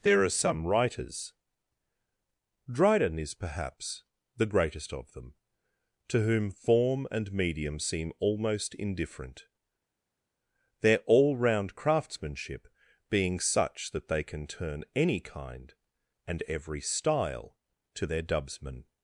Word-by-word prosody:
There 100 -1 +7
are 95 - +2
some 80 +1 +2
writers 120 +7 0 1.3
Dryden 150 - +4
is 75 -2 -6
perhaps - - -7 0.3
the 110 - +2
greatest 80 -6 0
of - - -10
them 60 -1 -17 0.7
to 120 - +2
whom 110 -2 +1
form 125 +7 +3
and 105 -2 -4
medium 80 -5 -2
seem 80 0 -2
almost 105 0 0
indifferent, 85 -10 -7 1.4
their 110 0 +6
all 140 0 +7
round 110 -6 +1
craftsmanship 150 - -2 0.4
being 90 -3 +1
such - - +1
that - - -7
they - - 0
can 75 0 -10
turn 75 0 -7
any - - +3
kind 65 -2 -14 0.5
and 85 -1 -5
every 75 -1 -6
style - - -1 0.4
to - - -3
their 80 +1 -2
dubsman. 70 -4 -5
90 Hz, 115 wpm, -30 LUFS, 75-110 Hz, 1.4 s, There